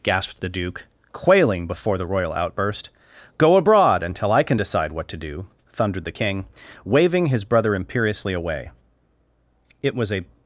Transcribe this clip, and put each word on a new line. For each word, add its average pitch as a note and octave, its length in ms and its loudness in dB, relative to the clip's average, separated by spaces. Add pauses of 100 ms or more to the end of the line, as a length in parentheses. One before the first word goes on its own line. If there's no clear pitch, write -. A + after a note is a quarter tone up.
gasped - 380 -2
the F#2+ 80 -6
Duke, F2+ 380 -8 (260)
quailing B2 540 4
before F#2 320 -2
the F2+ 80 -4
Royal F2+ 260 -2
outburst. F2 560 -4 (480)
"Go D#3+ 200 6
abroad F3 460 4
until F2+ 300 -2
I B2+ 100 4
can C#3 140 0
decide E2+ 380 -2
what D#2+ 160 -8
to - 80 -10
do," D#2+ 300 -10 (260)
thundered F#2+ 320 -2
the E2 80 -8
King, G2 340 -4 (400)
waving E3+ 420 2
his A#2+ 180 -2
brother A2 300 2
imperiously G#2 580 -2
away. E2 360 -6 (1120)
It C3+ 140 -2
was G#2+ 180 -2
a F#2 140 -6 (180)